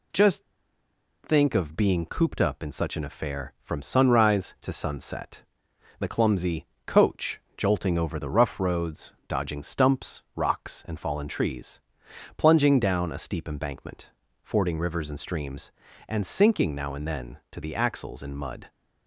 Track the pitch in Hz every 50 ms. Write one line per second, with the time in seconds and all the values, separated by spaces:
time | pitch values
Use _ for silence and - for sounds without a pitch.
0 | _ _ - - 208 202 180 - _ _ _ _ _ _ _ _ _ _ _ _
1 | _ _ _ _ _ - 156 147 143 135 - 101 82 76 78 - 107 98 92 87
2 | 82 - - - 165 156 - - 92 78 67 _ 82 73 - - 87 80 - 80
3 | 73 71 - - 80 73 69 69 67 - _ _ _ - 82 73 73 - - 127
4 | 135 127 120 117 110 107 104 101 87 - - _ - - 90 - - 80 71 67
5 | - - - - - _ - - _ _ _ _ _ _ _ _ _ - _ _
6 | 101 92 - - 113 110 104 90 87 90 82 80 - _ _ _ _ - - 208
7 | 180 - - - - - - - _ _ _ - - 98 107 95 - 95 87 85
8 | 85 76 76 76 73 67 69 - - - - - 95 92 87 85 85 82 78 -
9 | - - _ _ _ _ 78 67 73 73 71 71 73 - - - 131 135 135 -
10 | - - - - _ _ _ 82 78 80 - - _ - - - - - 82 -
11 | - 78 73 73 73 73 - - 123 82 65 62 - - - - _ _ _ _
12 | _ - - - - - - - - 156 165 156 139 147 143 127 107 98 92 90
13 | 90 82 69 69 - - 101 85 - 78 76 73 73 73 69 - _ - - -
14 | - _ _ _ _ _ _ _ _ - - 107 95 87 82 80 85 87 80 85
15 | 76 73 76 71 - - 90 78 73 69 67 69 - - _ _ _ - - -
16 | - - 110 107 98 - - - 196 226 214 - 104 80 71 71 71 71 69 71
17 | 76 78 78 67 62 60 62 - _ _ - - 73 78 73 80 120 120 - -
18 | - 52 60 - - 69 69 - 143 64 57 53 - - _ _ _ _ _ _
19 | _